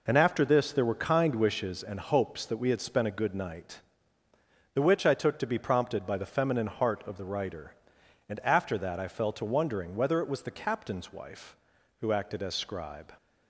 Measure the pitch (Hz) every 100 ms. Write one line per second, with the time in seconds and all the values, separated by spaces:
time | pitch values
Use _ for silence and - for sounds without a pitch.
0 | - 131 160 - 139 147 135 - 120 110
1 | - 165 165 117 107 - 98 90 104 98
2 | - 147 110 - - 113 123 117 - 127
3 | 113 98 107 98 92 82 - - _ _
4 | _ _ _ _ _ _ _ - 151 196
5 | 165 139 151 147 120 120 - 123 123 107
6 | 95 98 95 - 135 127 107 - 123 104
7 | - 95 92 101 95 82 73 _ _ _
8 | _ _ - 104 123 160 - 107 92 87
9 | 92 - 107 - 107 131 160 104 85 98
10 | 139 165 143 139 - - - 220 - 95
11 | - - 71 - - - _ _ _ _
12 | 113 104 98 101 95 - - 95 78 73
13 | 76 - _ _